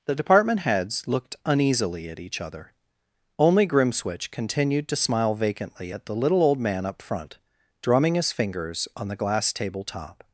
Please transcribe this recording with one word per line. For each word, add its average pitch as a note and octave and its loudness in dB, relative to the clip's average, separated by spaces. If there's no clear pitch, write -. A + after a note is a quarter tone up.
The C#3 0
department G3+ 4
heads G#2 0
looked B2 -4
uneasily A#2 0
at D#2+ -10
each F2 -10
other. D#2+ -12
Only F3+ 6
Grimswitch B2+ 0
continued C#3+ -2
to - -4
smile A2+ 0
vacantly G2+ -4
at G#2 -10
the G#2+ -6
little D#3+ 2
old C#3+ 4
man F#2+ -2
up F#2+ -6
front, - -8
drumming C#3+ 4
his E3+ -2
fingers F2+ -4
on G2+ -6
the G2+ -6
glass G#2 -2
table G2 -6
top. - -12